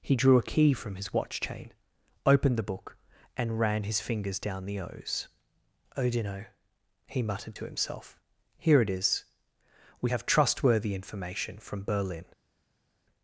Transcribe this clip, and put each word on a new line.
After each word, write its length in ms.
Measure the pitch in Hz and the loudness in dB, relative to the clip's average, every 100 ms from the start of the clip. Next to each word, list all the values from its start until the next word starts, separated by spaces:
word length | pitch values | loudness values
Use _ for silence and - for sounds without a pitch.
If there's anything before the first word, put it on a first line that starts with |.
He 140 | - | 0
drew 220 | 127 131 127 | 4 6 6
a 40 | |
key 300 | - - 151 | 4 4 4
from 220 | 131 107 | 4 -4
his 180 | 95 101 | -8 -2
watch 260 | - - - | -2 -2 -6
chain, 340 | - 101 113 - _ _ _ _ | -6 -8 -14 -18 _ _ _ _
opened 320 | - 139 139 117 | 4 6 4 2
the 60 | |
book, 340 | 107 95 - - _ - _ - | -2 -6 -10 -20 _ -20 _ -4
and 220 | 117 113 | -2 2
ran 240 | 110 107 | 2 2
his 180 | 101 107 | 0 -4
fingers 380 | - 110 98 95 | -2 -2 -2 -4
down 260 | 104 95 | -4 -4
the 160 | 95 101 | -4 -6
O's. 460 | 82 - - - - _ _ _ _ _ _ | -6 -10 -8 -8 -8 _ _ _ _ _ _
"Odino," 520 | - 123 117 104 98 104 _ _ _ _ _ | -2 0 0 -2 -6 -10 _ _ _ _ _
he 160 | _ 131 | _ -4
muttered 340 | 110 98 - | -2 -4 -8
to 100 | - | -10
himself. 520 | 95 101 - 95 - - _ _ _ _ | -10 -6 -6 -8 -14 -20 _ _ _ _
"Here 240 | 160 143 | 4 6
it 80 | 101 | 4
is: 360 | 92 - - - _ _ _ _ _ - _ | 0 -2 -4 -8 _ _ _ _ _ -20 _
'We 100 | 120 | -4
have 180 | 120 - | -2 0
trustworthy 680 | - 135 - 135 113 104 | 2 2 2 2 2 0
information 600 | 98 - 98 90 92 - 87 | -6 -8 -8 -8 -8 -8 -10
from 260 | - 101 | -8 -6
Berlin.' 440 | 98 104 95 82 - _ _ _ _ _ _ _ _ _ | -2 -2 -2 -6 -10 _ _ _ _ _ _ _ _ _